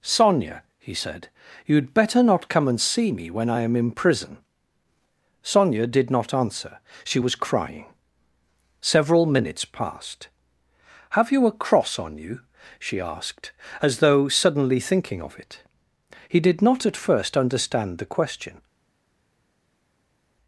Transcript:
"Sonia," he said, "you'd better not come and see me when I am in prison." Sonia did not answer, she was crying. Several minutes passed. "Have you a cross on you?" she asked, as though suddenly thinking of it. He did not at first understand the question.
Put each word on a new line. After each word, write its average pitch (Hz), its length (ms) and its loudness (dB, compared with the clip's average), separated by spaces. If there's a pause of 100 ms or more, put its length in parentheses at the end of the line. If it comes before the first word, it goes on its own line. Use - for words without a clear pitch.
"Sonia," - 600 0 (160)
he - 160 -12
said, 87 340 -10 (380)
"you'd 147 260 0
better 220 300 4
not 202 260 2
come 151 180 2
and 120 140 0
see 226 300 0
me 85 180 -8
when 113 220 -2
I 120 100 0
am 117 140 0
in 120 160 0
prison." - 460 0 (1040)
Sonia 147 420 2
did 123 240 0
not 123 240 0
answer, - 460 -4 (240)
she - 160 -2
was 123 180 0
crying. 78 520 -4 (920)
Several 165 440 4
minutes 135 400 -2
passed. - 640 -12 (840)
"Have 233 200 0
you 269 160 4
a 214 40 2
cross - 480 0
on 78 180 -10
you?" 85 240 -12 (380)
she - 220 -6
asked, - 500 -12 (300)
as 139 180 0
though 143 300 4
suddenly 135 500 2
thinking 170 420 -2
of 73 160 -14
it. - 260 -20 (680)
He 175 100 2
did 170 220 2
not 254 240 4
at 214 100 0
first - 420 0
understand 120 600 -2
the 98 80 -8
question. - 560 -6 (1900)